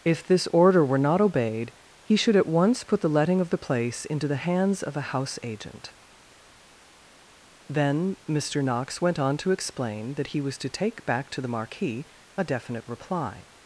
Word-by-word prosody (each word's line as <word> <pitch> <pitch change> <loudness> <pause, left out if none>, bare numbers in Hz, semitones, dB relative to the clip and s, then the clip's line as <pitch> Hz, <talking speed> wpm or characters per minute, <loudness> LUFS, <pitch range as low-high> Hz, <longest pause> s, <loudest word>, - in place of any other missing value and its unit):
If 165 -1 +1
this 185 -2 +4
order 175 0 +7
were 135 0 +2
not 145 +8 +4
obeyed 115 - +1 0.3
he 215 - +4
should 220 +1 +4
at 190 - +6
once 180 +10 +3
put 210 -2 0
the 165 - +2
letting 155 +5 +3
of 180 -2 -1
the 185 - +2
place 120 -7 -3
into 150 0 -3
the 145 -2 -3
hands 185 +2 +1
of 145 - -6
a 145 -1 -5
house 130 0 -3
agent. 110 -3 -11 1.8
Then 150 +6 0
Mister 150 -1 -1
Knox 125 0 -2
went 175 -2 +1
on 135 +1 +1
to 190 +5 -1
explain 125 - -4
that 145 - -5
he 150 - -1
was 135 -1 -5
to 135 - -6
take 205 - -4
back 140 - -2
to 145 - -6
the 130 - -5
Marquis 115 +3 -5 0.3
a 195 - 0
definite 120 -7 -6
reply. 120 -1 -7
150 Hz, 185 wpm, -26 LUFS, 130-180 Hz, 1.8 s, order